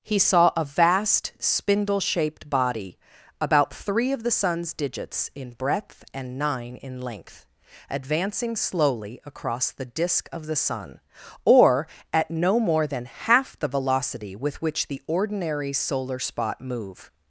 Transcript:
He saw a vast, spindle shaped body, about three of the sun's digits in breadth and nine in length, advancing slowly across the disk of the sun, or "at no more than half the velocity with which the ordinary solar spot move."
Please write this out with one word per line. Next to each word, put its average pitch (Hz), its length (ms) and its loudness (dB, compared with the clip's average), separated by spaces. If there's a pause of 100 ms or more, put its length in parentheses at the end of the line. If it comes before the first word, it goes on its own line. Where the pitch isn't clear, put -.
He 208 160 0
saw 175 380 6
a 160 80 0
vast, 180 720 2
spindle 202 600 0
shaped 156 500 -2
body, 123 480 0 (420)
about 147 340 4
three 233 380 0
of 247 120 -4
the 233 80 0
sun's 170 420 -2
digits - 600 -6
in 127 160 -10
breadth 139 520 -4 (100)
and 131 240 -6
nine 127 400 -4
in 127 240 -10
length, 117 440 -10 (440)
advancing 170 680 -2
slowly 127 680 0
across 131 460 -4
the - 140 -8
disk 165 460 -2
of 160 160 -8
the 156 80 -2
sun, 104 440 -4 (460)
or 160 420 8 (240)
"at 160 200 0
no 175 280 2
more 160 280 2
than 127 180 -4
half - 540 0
the 151 80 -2
velocity 131 680 -2
with 135 260 -4
which 156 260 -2
the - 200 -6
ordinary 165 680 -2
solar 131 460 -2
spot - 420 -4
move." 117 500 -6 (200)